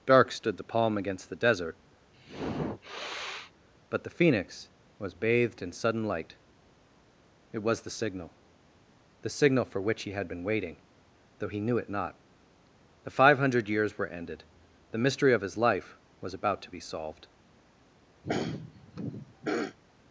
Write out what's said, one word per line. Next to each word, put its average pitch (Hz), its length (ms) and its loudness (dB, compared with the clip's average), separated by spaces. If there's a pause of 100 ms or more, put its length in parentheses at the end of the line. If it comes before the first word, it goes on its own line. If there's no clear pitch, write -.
Dark 131 240 8
stood 104 260 -4
the - 60 -10
palm 113 340 0
against 95 320 -6
the 95 60 -8
desert, 87 420 2 (2250)
but - 140 -4
the 104 60 -8
Phoenix 127 600 2 (300)
was 92 160 -8
bathed 117 480 2
in 87 80 -8
sudden 113 340 -2
light. 85 300 -4 (1160)
It 110 120 -6
was 110 180 0
the - 80 -14
signal, 92 440 -6 (920)
the 110 80 -4
signal 131 340 4
for - 160 -4
which 107 220 0
he 104 80 -8
had 98 180 -6
been 87 140 -8
waiting, 92 340 -2 (600)
though 104 80 -4
he 101 140 -4
knew 113 180 2
it - 100 -6
not. 95 280 -6 (880)
The - 60 -10
five 135 280 6
hundred 123 300 2
years 107 280 0
were 98 100 -2
ended. 82 360 -10 (480)
The 113 80 -4
mystery 131 340 4
of 107 80 4
his 95 160 -6
life 107 400 0 (240)
was 95 140 -8
about 95 260 -2
to - 100 -16
be 87 80 -12
solved. 78 480 -10 (2750)